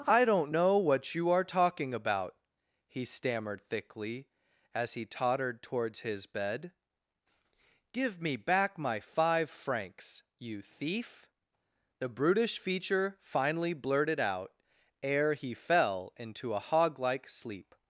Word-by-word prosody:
"I 245 -1 +8
don't 170 - +3
know 180 +5 +5
what 145 -9 +3
you 170 +1 +1
are 180 +1 +5
talking 180 -7 +2
about!" 100 -4 -2 0.5
he 125 -1 -7
stammered 110 -5 -3
thickly, 110 +5 -7 0.5
as 120 -1 -1
he 115 -2 -6
tottered 125 +1 -1
towards 115 -4 -3
his 105 -4 -5
bed. 105 - -5 1.2
"Give 250 -8 -1
me 155 -5 -1
back 190 - +2
my 115 -8 -2
five 165 +5 +2
francs, 115 -10 -5 0.2
you 110 -4 -9
thief!" 155 - -6 0.7
the 130 - -3
brutish 185 - +3
feature 190 +1 0
finally 165 +5 0
blurted 140 +1 +1
out 95 0 -2 0.4
ere 145 +2 +3
he 135 -5 -5
fell 100 - +2
into 115 0 -7
a 100 - -1
hog 160 +2 +3
like 130 +1 -1
sleep. 100 -7 -8
135 Hz, 130 wpm, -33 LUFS, 115-175 Hz, 1.2 s, I